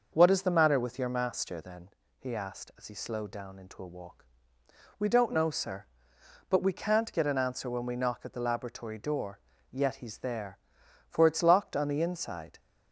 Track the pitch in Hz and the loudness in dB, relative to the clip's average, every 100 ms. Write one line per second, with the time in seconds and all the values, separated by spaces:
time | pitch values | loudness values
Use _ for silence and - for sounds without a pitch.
0 | _ 156 175 190 185 170 156 139 120 - | _ 6 6 6 2 4 6 4 0 -4
1 | 123 123 123 - - 85 90 90 92 _ | -2 -2 -2 -4 -6 -8 -8 -14 -14 _
2 | _ _ 131 113 98 - - - - 104 | _ _ -6 -6 -6 -10 -18 -18 -14 -12
3 | - 110 104 101 98 95 95 - 92 90 | -6 -6 -6 -8 -10 -12 -16 -12 -12 -10
4 | 87 - _ _ _ _ _ - - _ | -14 -16 _ _ _ _ _ -20 -20 _
5 | 208 240 240 165 160 - - 98 - _ | 2 4 4 2 0 -2 -6 -8 -12 _
6 | _ _ - - _ 190 185 185 - 214 | _ _ -20 -20 _ 2 2 -2 0 0
7 | 226 - 147 135 127 123 127 120 120 123 | 0 -2 0 2 0 -2 -4 -2 -2 0
8 | 127 120 123 123 120 120 120 - 113 110 | -2 -2 -8 -4 -2 -2 -4 -8 -10 -6
9 | 147 147 101 98 _ _ _ 131 139 - | -4 -2 -4 -8 _ _ _ -2 -2 -2
10 | 120 - 127 117 101 95 _ _ _ _ | -12 -8 -6 -4 -6 -12 _ _ _ _
11 | _ - 160 160 170 185 - 143 147 143 | _ 4 4 6 6 6 4 -2 0 0
12 | 170 180 - 87 80 - _ _ _ | -2 -4 -8 -8 -10 -18 _ _ _